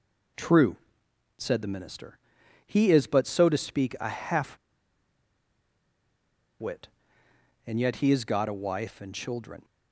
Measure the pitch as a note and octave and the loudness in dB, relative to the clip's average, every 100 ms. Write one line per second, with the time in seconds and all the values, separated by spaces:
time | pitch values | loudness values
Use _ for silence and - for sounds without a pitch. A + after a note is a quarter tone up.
0 | _ _ _ - - E3+ A#2 - _ _ | _ _ _ -14 4 6 6 0 _ _
1 | _ _ _ _ - A#2 G#2+ F#2+ F2 - | _ _ _ _ -4 -2 -2 -8 -10 -16
2 | - _ _ _ _ _ _ G#3 G#3+ D#3 | -18 _ _ _ _ _ _ 2 6 6
3 | - C#3 - - E3+ D3+ - - B2+ - | 6 0 0 2 4 4 -4 -4 -4 -4
4 | A2+ - - E3 - - _ _ _ _ | -8 -8 -4 -4 -4 -14 _ _ _ _
5 | _ _ _ _ _ _ _ _ _ _ | _ _ _ _ _ _ _ _ _ _
6 | _ _ _ _ _ _ A2 F2 - _ | _ _ _ _ _ _ -10 -10 -18 _
7 | _ _ _ _ _ _ - A2+ B2+ B2 | _ _ _ _ _ _ -8 -2 -2 0
8 | C#3 C#3 A2+ G2+ G#2+ G2+ G2 F#2+ A2 - | 0 0 0 -2 -2 -4 -6 -6 -8 -12
9 | G2 F#2+ - A#2+ G#2+ E2+ _ _ _ | -14 -10 -8 -8 -10 -18 _ _ _